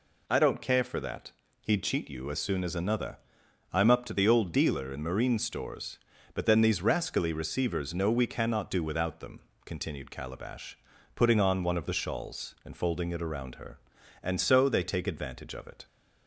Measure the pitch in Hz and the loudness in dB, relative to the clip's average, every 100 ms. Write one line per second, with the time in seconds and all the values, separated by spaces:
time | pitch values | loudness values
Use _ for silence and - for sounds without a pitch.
0 | _ _ _ 127 147 - - 127 123 78 | _ _ _ 4 4 2 0 0 2 -4
1 | 65 55 - _ _ _ - 104 - 143 | -4 -8 -14 _ _ _ 0 0 2 -4
2 | - 65 67 76 - 95 90 85 90 107 | -4 -8 -6 -6 -2 -2 -2 -2 -2 -2
3 | 60 - _ _ _ _ _ 92 107 123 | -4 -10 _ _ _ _ _ 4 6 4
4 | - 95 101 117 92 101 156 76 67 69 | 2 2 4 4 4 2 2 0 -4 -4
5 | 80 98 127 113 - 78 62 55 - - | -2 0 2 0 -2 -6 -6 -8 -12 -14
6 | _ _ - - 110 110 110 98 95 165 | _ _ -8 -2 4 6 6 4 2 2
7 | - 101 85 80 80 - 127 82 69 87 | 0 0 0 -2 -2 -2 0 -2 -2 0
8 | 101 117 120 - 113 110 90 92 78 76 | 2 2 0 0 0 0 0 -2 0 -2
9 | 82 - 57 - _ _ - 78 - 71 | -2 -4 -14 -14 _ _ -10 -8 -6 -8
10 | 67 - 65 65 52 52 - - _ - | -10 -10 -10 -8 -12 -12 -14 -16 _ -20
11 | _ - 117 110 95 95 87 87 82 87 | _ 2 4 6 4 4 2 0 -2 -4
12 | - 64 53 - - _ 71 73 87 82 | -4 -6 -8 -10 -14 _ -16 -2 -2 0
13 | 85 85 82 73 65 - 55 57 _ _ | -2 -2 -4 -4 -8 -10 -14 -16 _ _
14 | - - 90 92 - 131 135 110 85 92 | -20 -8 -4 -2 4 4 6 2 0 -2
15 | 90 76 69 67 - 55 - - - _ | -2 -4 -8 -8 -12 -12 -12 -16 -20 _
16 | _ _ | _ _